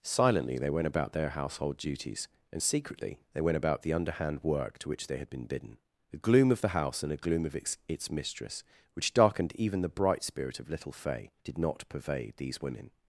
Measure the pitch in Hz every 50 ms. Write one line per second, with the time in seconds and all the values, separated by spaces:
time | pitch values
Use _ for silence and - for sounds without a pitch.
0 | - - - - 127 127 110 85 64 62 64 62 65 71 73 82 80 78 - 82
1 | 71 - - 78 80 71 71 73 69 71 - - 73 73 71 - - 76 71 -
2 | - 62 53 - - - _ _ _ _ - - - - - 147 147 - - -
3 | - 50 - - _ _ _ 76 80 82 80 78 73 80 73 - - 80 78 85
4 | 85 78 78 - 82 76 76 76 - 80 76 71 64 50 - - - 73 71 -
5 | - - 67 65 71 - - 65 60 55 67 71 - 57 57 _ _ _ _ _
6 | _ _ - 76 - 110 117 131 135 127 123 - - 101 87 85 73 67 - -
7 | - 73 76 71 - 85 82 82 80 76 69 - - - - - _ - 82 -
8 | - - 76 76 71 - - - - - - - - _ - - _ _ _ -
9 | - - _ 123 110 107 - - 87 82 - - 113 104 95 95 90 82 - 101
10 | 98 95 87 - - - _ 69 67 65 - - 60 73 80 78 - 73 69 -
11 | - 76 67 57 50 - _ _ _ - 65 85 82 80 - - - _ - 71
12 | - - 71 65 58 52 - - 67 65 64 - - 67 62 52 - - _ _
13 | _